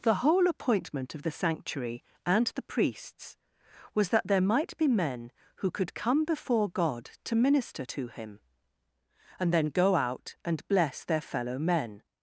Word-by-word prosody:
The 225 -2 +4
whole 330 - +5
appointment 195 - -1
of 155 - -9
the 165 - -1
sanctuary 145 -7 -3 0.2
and 210 +7 +4
the - - -3
priests - - -3 0.6
was 210 -3 +2
that 220 -1 +3
there 195 0 +3
might 220 - +1
be 315 -1 +3
men 140 - 0 0.3
who 190 - 0
could 185 0 -3
come 265 +8 +1
before 250 -10 +1
God 150 -9 -2
to 230 - -1
minister 250 - +2
to 130 0 -5
Him, 110 -4 -11 1.0
and 175 -2 +2
then 155 -3 +3
go 185 +4 +4
out 125 -4 -3
and 165 -3 -3
bless 170 -9 +2
their 160 -2 0
fellow 125 -2 -4
men. 150 - -1
175 Hz, 160 wpm, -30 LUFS, 135-225 Hz, 1.0 s, whole